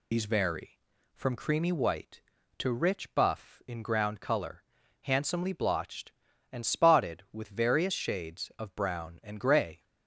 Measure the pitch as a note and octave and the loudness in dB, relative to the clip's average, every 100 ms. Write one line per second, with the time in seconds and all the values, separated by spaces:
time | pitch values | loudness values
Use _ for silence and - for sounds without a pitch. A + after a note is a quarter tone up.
0 | _ A#2 G#2+ G#2+ F#2 D#2+ - _ _ _ | _ -4 0 0 0 -2 -10 _ _ _
1 | _ _ C3+ A#2+ - D3+ F3 E3+ A2 E2 | _ _ -4 -4 -2 0 0 2 0 0
2 | - - _ _ _ _ C3 A#2+ E3+ G3 | -8 -20 _ _ _ _ -2 2 0 0
3 | - - G#2 D#2+ - - - A#2 A2 A2 | -2 2 2 0 -10 -20 -10 -8 -2 0
4 | G#2+ G#2+ - A2+ E2+ - _ _ _ _ | 0 -4 -2 -2 -2 -10 _ _ _ _
5 | - C3+ D3 F3 F3+ F#3 G#2+ E2 E2+ - | -2 0 0 -4 -4 0 2 2 -2 -12
6 | - _ _ _ _ B2 A#2 - E3 D3+ | -16 _ _ _ _ -6 -4 4 6 6
7 | F#2+ E2 - A2 A2 G2 A#2 C#3+ F#3 - | 4 -8 -12 -10 -8 0 2 2 0 -2
8 | - G2+ E2 E2+ - - G#2+ - F#2+ F2 | -2 -4 -4 -10 -14 -10 -10 -2 -2 -2
9 | E2 F2 G#2 G#2+ B2+ D3 F2 - _ _ | -6 -12 -12 -4 2 2 2 -10 _ _